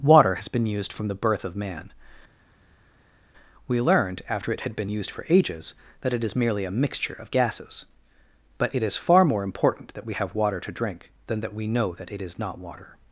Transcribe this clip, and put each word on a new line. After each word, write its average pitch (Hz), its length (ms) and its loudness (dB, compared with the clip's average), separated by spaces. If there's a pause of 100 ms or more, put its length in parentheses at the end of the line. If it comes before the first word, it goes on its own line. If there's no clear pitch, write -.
Water 139 320 8
has - 140 -6
been 117 180 0
used 104 260 -2
from 110 180 -4
the 101 60 -2
birth 107 300 0
of 90 100 -8
man; 95 380 -8 (1700)
we 120 140 0
learned 123 480 2
after 110 220 -2
it 110 120 -2
had - 140 -6
been 101 160 -4
used 104 220 -4
for - 180 -12
ages 90 460 2 (260)
that 123 140 0
it 117 100 -2
is 104 100 -2
merely 113 300 0
a 90 60 -4
mixture 127 420 -2
of - 160 -14
gases, - 560 0 (720)
but - 180 -2
it 113 120 0
is 104 100 0
far 180 300 6
more 110 180 2
important - 520 -2
that 107 120 -10
we 110 60 -6
have 98 200 -2
water 104 280 0
to - 100 -10
drink 95 400 -6 (160)
than 110 140 -2
that 104 120 -6
we 107 140 -6
know 110 280 0
that 90 180 -12
it 95 80 -8
is 90 180 -8
not 101 180 -4
water. - 420 -14 (140)